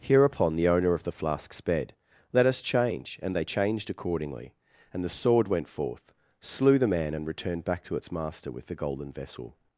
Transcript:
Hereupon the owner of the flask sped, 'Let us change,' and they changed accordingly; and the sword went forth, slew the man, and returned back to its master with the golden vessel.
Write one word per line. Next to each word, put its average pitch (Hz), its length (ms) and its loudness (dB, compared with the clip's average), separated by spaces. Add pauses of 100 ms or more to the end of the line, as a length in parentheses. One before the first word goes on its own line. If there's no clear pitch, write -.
Hereupon 135 540 4
the 85 120 4
owner 87 260 4
of 87 100 -2
the 85 80 -4
flask 78 420 -4
sped, 80 400 -4 (400)
'Let 123 120 6
us 131 160 2
change,' 120 600 -2
and 92 140 -4
they 82 100 0
changed 104 440 0
accordingly; 76 640 -4 (400)
and 92 120 -4
the 85 40 -2
sword 117 380 4
went 95 200 0
forth, - 460 -8 (260)
slew 135 400 2
the 127 80 4
man, 82 260 0
and 78 140 -6
returned 85 380 -6
back 87 180 -2
to 85 140 -6
its - 140 -8
master 80 400 -6
with 62 160 -14
the 87 80 -8
golden 71 360 -6
vessel. 65 460 -12 (200)